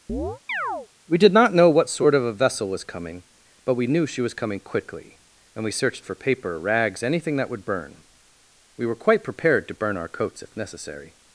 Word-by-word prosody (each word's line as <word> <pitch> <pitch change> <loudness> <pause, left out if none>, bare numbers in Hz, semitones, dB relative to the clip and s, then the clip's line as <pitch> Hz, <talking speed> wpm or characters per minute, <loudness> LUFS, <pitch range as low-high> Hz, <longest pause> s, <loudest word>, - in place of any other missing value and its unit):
We 170 - +3
did 210 0 +8
not 225 -1 +7
know 175 0 +8
what 165 +1 +4
sort 145 -1 +4
of 135 - +2
a 120 - -2
vessel 130 +1 0
was 95 - -6
coming, 85 0 -12 0.4
but 130 - +1
we 125 0 -1
knew 155 +3 +1
she 125 - -5
was 120 - -3
coming 105 -4 -5
quickly, - - -9 0.3
and 110 - -8
we 110 - -2
searched - - -2
for - - -9
paper, 125 -10 -3
rags, 110 +2 0
anything 160 +2 -1
that 130 - -2
would 120 -6 -9
burn 90 -8 -6 0.8
(we 120 - -4
were 115 -1 -3
quite 220 -1 +3
prepared 165 - +1
to - - -9
burn 105 -2 -3
our 85 -1 -7
coats - - -6
if - - -19
necessary). - - -11
120 Hz, 200 wpm, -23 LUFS, 105-160 Hz, 0.8 s, did